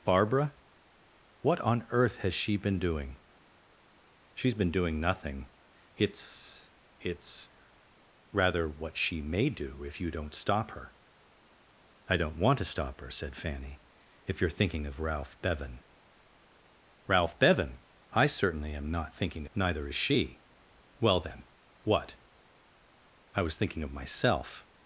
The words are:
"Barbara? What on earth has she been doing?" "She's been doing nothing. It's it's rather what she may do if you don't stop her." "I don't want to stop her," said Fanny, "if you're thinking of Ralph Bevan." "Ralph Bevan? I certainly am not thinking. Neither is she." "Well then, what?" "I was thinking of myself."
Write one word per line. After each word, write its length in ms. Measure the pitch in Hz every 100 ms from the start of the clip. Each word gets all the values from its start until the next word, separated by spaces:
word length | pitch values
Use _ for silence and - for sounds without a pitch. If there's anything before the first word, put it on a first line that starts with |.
"Barbara? 520 | - 92 107 131 147 - _ _ _ _ - - _ _
What 180 | 139 175
on 240 | 113 117 -
earth 260 | 120 120 -
has 160 | 98
she 240 | - - 101
been 220 | 104 95
doing?" 380 | 87 78 67 67 - - - - _ _ _ _ _ _ _
"She's 220 | - 127
been 160 | 107 90
doing 280 | 90 87 78
nothing. 480 | 85 - 71 69 67 - - - -
It's 760 | - 101 - - - - - - - _ _
it's 500 | 90 87 - - - - - - - - - _ _
rather 360 | 101 92 87 80
what 300 | 76 80 -
she 240 | - 82
may 280 | 73 87 143
do 340 | 92 69 69
if 180 | 71 -
you 80 | 85
don't 240 | 80 76
stop 380 | - - 104 110
her." 240 | - 64 - - - - _ - - _ _ - - -
"I 80 |
don't 220 | 90 78 76
want 220 | 107 139
to 60 |
stop 360 | 87 - 69 -
her," 100 | 65
said 240 | - 71
Fanny, 460 | - 82 69 67 69 - _ - -
"if 140 | - -
you're 180 | 87 -
thinking 280 | 98 80
of 160 | 73 69
Ralph 380 | 78 76 67 -
Bevan." 420 | 92 78 67 62 - - - _ _ _ _ - _ _ _ _
"Ralph 320 | - 92 85 -
Bevan? 440 | 139 151 71 62 - _ _
I 120 | 113
certainly 480 | 143 - 95 80 76
am 180 | 73 73
not 220 | 82 78
thinking. 340 | - 90 82 73
Neither 340 | - 92 78 71
is 60 |
she." 480 | 73 - 135 71 - - - - - - -
"Well 200 | 113 90
then, 240 | 82 - - _ _ -
what?" 320 | 110 95 - - - - _ _ _ _ _ _ - - _
"I 60 | -
was 160 | 87 -
thinking 260 | 107 -
of 100 | 73
myself." 720 | 69 67 - 127 78 - - - _